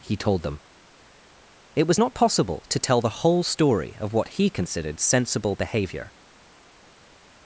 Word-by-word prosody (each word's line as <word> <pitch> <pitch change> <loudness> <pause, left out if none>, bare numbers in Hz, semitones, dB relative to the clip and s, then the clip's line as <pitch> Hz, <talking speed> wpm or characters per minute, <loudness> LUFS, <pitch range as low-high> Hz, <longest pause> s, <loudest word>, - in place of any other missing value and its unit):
He 105 - -4
told 100 -3 -1
them. 75 0 -7 1.1
It 155 +3 +2
was 175 +3 +3
not 230 +3 +2
possible 220 -9 +1
to - - +1
tell 125 -2 +3
the 115 -4 -4
whole 175 +1 +4
story 155 -4 +1
of 105 0 -7
what 110 - 0
he 200 +1 +1
considered 85 - -6
sensible 115 -5 +2
behavior. 100 -5 -5
115 Hz, 145 wpm, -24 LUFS, -, 1.1 s, whole